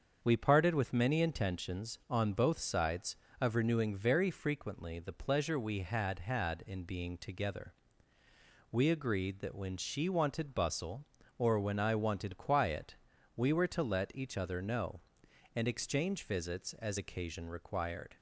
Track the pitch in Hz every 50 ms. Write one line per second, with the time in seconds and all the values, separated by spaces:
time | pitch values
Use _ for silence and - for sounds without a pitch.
0 | _ _ _ _ - 120 117 - - - 143 151 160 175 165 147 120 - - 120
1 | 120 131 151 160 165 165 139 - 120 95 90 87 - - 90 92 107 110 - -
2 | _ - 127 117 110 104 95 107 117 151 165 - - - - 92 80 80 85 90
3 | - - - - _ - - - 131 120 107 117 113 113 117 113 110 107 101 98
4 | 101 120 135 170 190 190 - - - 147 147 - - 104 92 - - 85 82 85
5 | 82 - 90 - - - 139 147 143 156 160 139 110 110 107 98 92 85 127 113
6 | 104 95 95 87 87 104 127 117 95 82 82 82 - - 98 95 87 87 92 87
7 | 87 87 90 - - - 92 90 101 101 90 - - - - _ _ _ _ _
8 | _ _ _ _ _ - - - - - - - - _ - 113 135 156 170 156
9 | 143 123 107 95 92 95 95 101 - - - 98 98 95 95 90 - - - 139
10 | 156 185 190 170 156 139 - - 156 143 127 - 87 80 - - - 82 95 135
11 | 147 _ _ _ - - _ - 123 117 110 107 101 104 101 101 104 110 113 107
12 | 107 110 104 92 - 98 92 - - - 143 143 123 87 76 78 - - - -
13 | _ _ _ _ _ _ _ - 120 135 156 165 180 175 - 175 156 113 98 92
14 | 98 - - 139 131 123 - 101 92 85 92 90 95 104 120 120 95 82 82 85
15 | - _ _ _ - _ - - - - _ 117 113 120 117 - - - - 139
16 | 165 190 196 - - - 104 90 80 87 87 98 - - - - 113 107 95 101
17 | 92 - - 92 87 82 80 87 85 82 85 85 _ - - 92 85 85 85 82
18 | - - - _